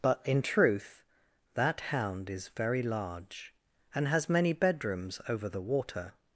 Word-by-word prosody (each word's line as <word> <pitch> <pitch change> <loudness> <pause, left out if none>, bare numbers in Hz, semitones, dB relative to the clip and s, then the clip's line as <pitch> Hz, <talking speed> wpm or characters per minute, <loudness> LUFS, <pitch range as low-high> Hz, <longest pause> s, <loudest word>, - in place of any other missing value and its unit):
But, 130 -2 +3
in 135 +1 +3
truth, 100 -5 +3 0.5
that - - +1
hound 95 -1 -3
is 95 -1 -7
very 120 +3 -1
large, 100 -6 -6 0.4
and 145 0 0
has 160 +2 +2
many 170 0 +4
bedrooms 105 - 0
over 105 -3 -3
the 95 - -6
water. 115 -5 -3
110 Hz, 140 wpm, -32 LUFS, 95-140 Hz, 0.5 s, many